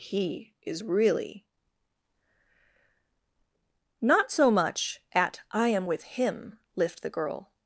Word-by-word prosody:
He 200 +3 -5
is 165 - -7
really."" 215 0 0 2.6
Not - - +5
so 285 -5 +6
much 180 -8 +1
at 180 0 +1
I 230 +3 +2
am 190 -5 0
with 160 -2 -3
him," 235 -4 -4 0.2
lift 170 -1 -2
the - - -6
girl. - - -6
210 Hz, 110 wpm, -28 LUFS, 180-230 Hz, 2.6 s, so